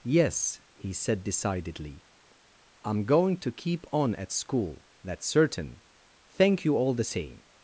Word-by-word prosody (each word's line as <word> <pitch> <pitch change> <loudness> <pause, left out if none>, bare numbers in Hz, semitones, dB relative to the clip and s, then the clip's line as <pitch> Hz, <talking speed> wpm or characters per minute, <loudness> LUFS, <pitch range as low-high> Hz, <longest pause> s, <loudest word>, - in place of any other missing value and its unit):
"Yes," 155 +5 +2
he 95 -1 -9
said 95 +1 -1
decidedly; 85 -7 -4 0.8
"I'm 105 -1 -2
going 175 - +4
to 125 - -4
keep 170 +7 -5
on 140 -8 +2
at 95 -1 -10
school, - - -2 0.2
that's - - -8
certain. 90 - +2 0.5
Thank 190 -1 +4
you 150 -2 +3
all 130 +1 +2
the 115 -1 -1
same." - - -6
120 Hz, 140 wpm, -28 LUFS, 95-155 Hz, 0.8 s, going